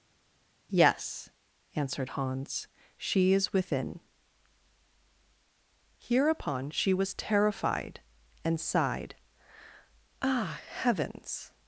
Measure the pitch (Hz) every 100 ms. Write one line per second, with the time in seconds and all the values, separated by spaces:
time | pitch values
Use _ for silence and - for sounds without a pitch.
0 | _ _ _ _ _ _ _ 180 151 -
1 | - - - _ _ _ _ 160 139 -
2 | 131 - 131 131 139 - - _ _ _
3 | - 196 185 196 - 190 - 135 156 170
4 | _ _ _ _ _ _ _ _ _ _
5 | _ _ _ _ _ _ _ _ _ _
6 | - 240 294 311 - 131 139 - 196 185
7 | 190 - - 208 208 202 143 - 52 -
8 | _ _ _ _ 165 160 - 175 135 123
9 | - - _ _ _ - - - _ _
10 | _ _ 269 254 180 147 - - 247 185
11 | - - - - - _